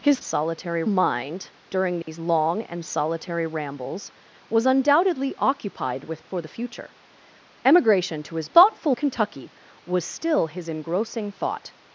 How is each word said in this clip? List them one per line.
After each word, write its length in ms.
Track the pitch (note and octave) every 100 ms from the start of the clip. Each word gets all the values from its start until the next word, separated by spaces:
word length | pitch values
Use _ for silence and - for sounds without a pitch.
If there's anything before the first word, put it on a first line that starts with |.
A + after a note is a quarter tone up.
His 180 | C#4+ C4+
solitary 600 | - D3+ D#3+ E3 F3 E3+
mind, 640 | E3 G3 E3 B2 C3 F3 - - -
during 260 | F#3+ F#3 F3
these 220 | D#3+ D#3+
long 420 | E3 E3 D#3 F#3+
and 220 | - E3+
solitary 640 | E3 D#3+ D#3 E3 F#3 E3+ E3
rambles, 640 | D#3 D3 C#3 B2+ F3 - - - - -
was 160 | A3+ A#3+
undoubtedly 680 | C4+ C#4 D4 F#4+ C4+ C4+ -
occupied 640 | G#3+ C#4 G3+ - C3+ B2+
with 240 | C#3 D#3+
for 160 | - F#3
the 80 | D3+
future. 460 | - A#3+ - - - - - - - - _
Emigration 580 | B3+ E4+ A3+ G3 E3+ D#3
to 140 | D3+ E3
his 120 | D#3
thoughtful 460 | E4 G#4 A4 D#4
Kentucky 600 | B3+ C#4+ - G#3 C#3 A#2+ - - -
was 200 | - F3+
still 420 | - - E4 C#4 D#3+
his 220 | D#3+ E3
engrossing 640 | D#3+ D#3 F3+ A3+ A#3 G#3
thought. 400 | - C#3 F#2 - - _